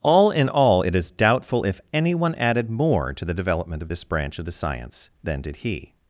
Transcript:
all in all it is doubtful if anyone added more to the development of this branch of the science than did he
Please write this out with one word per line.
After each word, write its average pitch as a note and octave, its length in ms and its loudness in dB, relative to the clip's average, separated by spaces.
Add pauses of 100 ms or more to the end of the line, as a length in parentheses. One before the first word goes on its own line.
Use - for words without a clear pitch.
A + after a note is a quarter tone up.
all F#3+ 280 6
in C#3 180 2
all B2 320 6
it F2 140 0
is F#2 160 0
doubtful A#2 520 2
if G2 160 -2 (140)
anyone E3+ 420 0
added A#2+ 340 0
more A2+ 440 0
to C2+ 100 -10
the E2+ 100 -4
development E2 500 -4
of D#2+ 80 -10
this E2+ 160 -6
branch D2 340 -4
of D#2+ 60 -8
the E2+ 80 -8
science A#1+ 580 -8 (140)
than D2+ 180 -4
did D2 160 -10
he - 360 -8 (160)